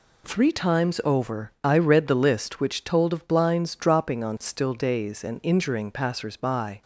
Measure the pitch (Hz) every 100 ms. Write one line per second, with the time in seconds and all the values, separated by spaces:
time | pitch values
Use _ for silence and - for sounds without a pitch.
0 | _ _ - 196 285 330 180 165 175 170
1 | 147 135 117 107 110 _ 139 156 160 151
2 | 147 127 139 110 - - 135 - - 170
3 | 170 170 - 165 165 170 165 - 170 160
4 | - 120 110 110 - - 135 120 131 120
5 | 104 104 101 117 160 185 160 117 104 127
6 | 131 123 107 - 127 127 107 101